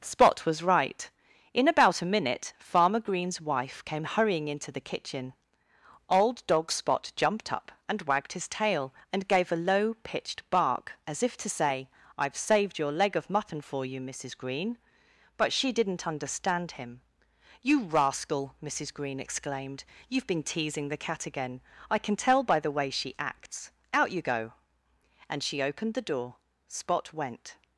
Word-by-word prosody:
Spot - - +6
was 160 +1 0
right. 180 -1 +3 0.4
In 250 +5 +5
about 240 - +7
a 175 - -2
minute 210 +3 0
Farmer 180 +5 +5
Green's 180 -5 -2
wife 140 -5 -3
came 155 0 -4
hurrying 190 -5 +2
into 145 0 -6
the 135 - -7
kitchen. 130 -1 -7 0.8
Old 210 +7 +4
dog 160 0 +3
Spot - - 0
jumped 220 - 0
up - - -5 0.2
and 200 +1 -2
wagged 140 -5 0
his 180 -2 -5
tail 190 -12 0 0.2
and 195 0 -1
gave 180 -3 +4
a 170 0 0
low 200 +4 +3
pitched - - -6
bark - - +2
as 155 -1 -5
if 245 -1 0
to - - -6
say, 135 -6 0 0.3
"I've 140 -1 -1
saved 200 -5 +3
your 145 -2 0
leg 195 +5 +2
of 165 - -2
mutton 200 -6 -1
for 140 -2 -5
you, 130 +1 -7
Missus 130 -1 -9
Green." 155 - -4 0.6
But - - +3
she 265 -2 +3
didn't 195 -7 0
understand 165 +2 -2
him. 120 0 -12 0.6
"You 285 +1 +4
rascal!" 140 -4 +1
Missus 150 -1 -6
Green 140 -2 -6
exclaimed. 135 0 -6 0.2
"You've 260 0 -2
been 170 -5 -1
teasing 150 -1 -2
the 150 -1 -6
cat 165 -2 -4
again. 130 -5 -6 0.3
I 215 - +4
can 210 -1 -1
tell 260 +5 +5
by 155 - +4
the 150 - -1
way 140 -1 -1
she 130 - -3
acts. - - -7 0.2
Out - - +5
you 180 -2 -3
go!" 115 -6 -2 0.7
And 145 -2 -4
she 145 - -1
opened 220 +12 -2
the 260 - -5
door. 125 0 -4 0.3
Spot - - -2
went. - - -8
160 Hz, 170 wpm, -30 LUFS, 140-200 Hz, 0.8 s, about